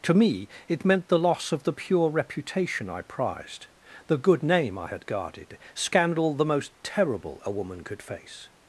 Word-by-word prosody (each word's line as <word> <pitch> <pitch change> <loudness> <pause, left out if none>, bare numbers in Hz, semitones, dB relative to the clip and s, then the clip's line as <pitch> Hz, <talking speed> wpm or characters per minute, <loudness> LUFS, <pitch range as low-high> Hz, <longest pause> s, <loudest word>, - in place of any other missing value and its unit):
To 170 - +4
me 190 - +4 0.2
it 170 +3 -3
meant 190 -1 +4
the 175 - +6
loss 170 0 +1
of 160 -5 -2
the 170 - 0
pure 170 -3 +2
reputation 155 - -3
I 90 0 -7
prized, - - -6 0.4
the 160 - +3
good 170 +4 +4
name 155 - +2
I 85 -2 -8
had - - -10
guarded - - -8 0.2
scandal 170 -4 +2
the 155 +2 +2
most 145 -2 -1
terrible - - -2
a 100 - -4
woman 95 -4 -8
could - - -11
face. - - -13
160 Hz, 180 wpm, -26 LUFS, 125-175 Hz, 0.4 s, the